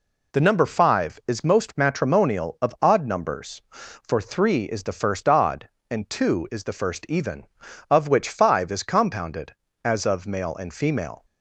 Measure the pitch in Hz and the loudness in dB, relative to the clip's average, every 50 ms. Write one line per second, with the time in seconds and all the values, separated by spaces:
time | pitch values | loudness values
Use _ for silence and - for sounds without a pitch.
0 | _ _ _ _ _ _ - 135 151 196 220 170 143 - - - 175 156 117 98 | _ _ _ _ _ _ 0 2 4 4 4 4 2 0 4 4 4 4 4 2
1 | 85 78 - - _ - 120 110 - 156 190 226 - - - - 139 139 - - | 0 -4 -8 -8 _ -6 -4 -2 2 2 2 2 2 -2 -2 0 0 0 2 0
2 | 139 131 160 208 208 139 104 90 80 82 - _ - 120 - _ - 165 208 214 | 0 2 4 2 2 2 0 -2 -4 -6 -4 _ -4 -4 -2 _ 4 4 4 4
3 | 151 117 95 90 82 80 73 69 - - - - _ _ - - - - - - | 2 -2 -4 -4 -4 -6 -8 -8 -10 -16 -18 -20 _ _ -20 -20 -20 -20 -20 -20
4 | _ - 131 110 101 - - - 196 226 190 127 101 - - 104 - - 95 - | _ -2 -2 -2 -2 -4 -2 0 0 2 0 0 -2 -4 -8 -8 -8 -8 -6 -2
5 | - 104 98 - _ 143 147 151 110 80 69 73 - _ _ _ _ _ 123 110 | -2 -2 -2 0 _ 4 4 4 4 2 -2 -6 -14 _ _ _ _ _ -6 -6
6 | 104 _ - - 262 226 127 90 80 - 120 107 - - 104 - 104 92 85 - | -6 _ -4 -2 0 0 0 -2 -2 -6 -10 -8 -8 -8 -6 -4 -4 -4 -4 -8
7 | - - 147 180 147 107 78 69 - _ _ _ - - - - - _ 143 143 | -8 -4 -4 -4 -4 -4 -8 -10 -16 _ _ _ -20 -20 -20 -20 0 _ 2 2
8 | 147 147 139 120 - - - - 214 226 139 95 92 85 98 95 - - 180 196 | 4 4 2 2 2 -2 0 2 4 4 4 2 0 -2 -6 -8 -6 0 0 0
9 | 233 196 - 104 85 82 76 80 73 - _ _ _ _ _ _ _ 120 113 107 | 0 0 -4 -6 -8 -8 -8 -10 -12 -12 _ _ _ _ _ _ _ -2 -2 0
10 | - 107 98 90 90 101 98 95 92 82 - - 95 87 - - 143 151 156 113 | 0 0 0 0 -4 -6 -6 -4 -4 -6 -6 -8 -10 -12 -6 -4 -2 -2 -2 -2
11 | 85 67 55 - _ _ _ _ | -6 -8 -12 -16 _ _ _ _